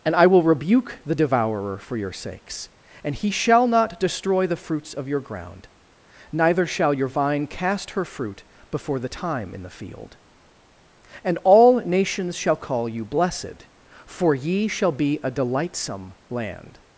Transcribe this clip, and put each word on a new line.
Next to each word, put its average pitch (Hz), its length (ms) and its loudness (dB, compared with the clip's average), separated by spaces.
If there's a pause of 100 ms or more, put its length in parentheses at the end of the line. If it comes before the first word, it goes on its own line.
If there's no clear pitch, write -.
And 160 120 0
I 170 120 6
will 180 160 6
rebuke 160 640 2
the 151 100 -2
devourer 110 640 0
for - 180 -10
your 98 180 -4
sakes, - 560 -14 (340)
and 147 100 -4
he 208 160 -2
shall 233 380 4
not 226 320 0
destroy 185 480 0
the 170 80 -2
fruits 156 400 -6
of 131 120 -8
your 143 120 -2
ground; 90 480 -12 (640)
neither 165 340 2
shall 156 260 0
your 135 160 0
vine 147 380 -2
cast 185 460 -6
her 190 120 -4
fruit 113 400 -8 (280)
before 147 260 -4
the 123 120 -6
time 123 460 -6
in 95 100 -12
the 90 140 -16
field. - 380 -14 (1040)
And 175 220 -2
all 233 380 8
nations 180 560 -2
shall 165 180 0
call 120 320 -4
you 113 160 -6
blessed; 143 640 -4 (400)
for 165 260 0
ye 175 360 0
shall 180 240 0
be 143 280 0
a 135 100 -4
delightsome 123 840 -4 (160)
land." 98 500 -8 (180)